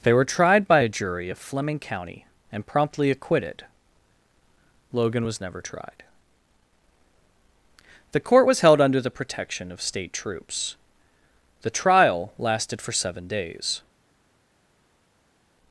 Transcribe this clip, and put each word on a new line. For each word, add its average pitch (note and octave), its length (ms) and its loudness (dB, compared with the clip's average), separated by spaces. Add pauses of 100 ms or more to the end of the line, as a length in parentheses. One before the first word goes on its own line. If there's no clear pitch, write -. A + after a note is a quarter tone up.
They A#2 100 4
were B2+ 120 4
tried F#3+ 420 2
by D#3 140 6
a A#2+ 100 2
jury F2+ 400 -6
of F#2 80 -8
Fleming C#3+ 420 -6
County F2+ 460 -10 (280)
and G#2+ 140 -8
promptly D3 440 0
acquitted. C3 520 -2 (1300)
Logan A#2 320 0
was A2+ 180 -6
never F2+ 200 -10
tried. - 420 -14 (2000)
"The D3 100 0
court B3+ 260 6
was B3+ 140 2
held D3+ 220 8
under C3+ 200 4
the B2 100 -4
protection - 600 -10
of F2 100 -14
State - 320 -8
troops. - 640 -8 (880)
The - 80 -4
trial C3+ 680 2
lasted A2+ 440 -4
for A#2 120 -10
seven F2+ 360 -6
days. - 540 -6 (1900)